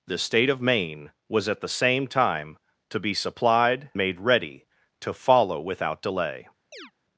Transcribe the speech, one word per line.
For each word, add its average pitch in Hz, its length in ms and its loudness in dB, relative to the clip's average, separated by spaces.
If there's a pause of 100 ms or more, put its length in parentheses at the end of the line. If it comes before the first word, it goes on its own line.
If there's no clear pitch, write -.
The 90 100 -4
State 120 320 2
of 131 120 -2
Maine 85 500 -2 (180)
was 104 180 0
at 101 140 -2
the 90 60 -8
same 127 400 0
time 80 500 0 (320)
to 110 100 -6
be 101 140 -4
supplied 120 840 0
made 95 220 -2
ready 95 460 0 (360)
to 101 120 -6
follow 98 480 4
without 85 400 -4
delay. 85 460 -4 (720)